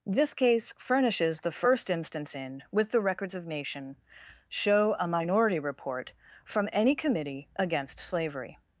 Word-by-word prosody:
This 285 Hz, +9 st, +2 dB
case 235 Hz, -3 st, +3 dB
furnishes 220 Hz, -12 st, +2 dB
the 170 Hz, -, -3 dB
first 245 Hz, +7 st, +3 dB
instance 160 Hz, -4 st, -2 dB
in 135 Hz, 0 st, -10 dB
with 215 Hz, +2 st, +1 dB
the 235 Hz, -, +4 dB
records 195 Hz, -1 st, -2 dB
of 180 Hz, -2 st, -8 dB
nation 140 Hz, -3 st, -6 dB, 0.5 s
show 210 Hz, 0 st, +3 dB
a 180 Hz, -, 0 dB
minority 175 Hz, +3 st, +2 dB
report 135 Hz, -3 st, -6 dB, 0.3 s
from 210 Hz, -1 st, -1 dB
any 235 Hz, +8 st, +4 dB
committee 145 Hz, -, -2 dB
against 165 Hz, -8 st, -2 dB
slavery. 155 Hz, -8 st, -4 dB
180 Hz, 145 wpm, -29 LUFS, 145-215 Hz, 0.5 s, the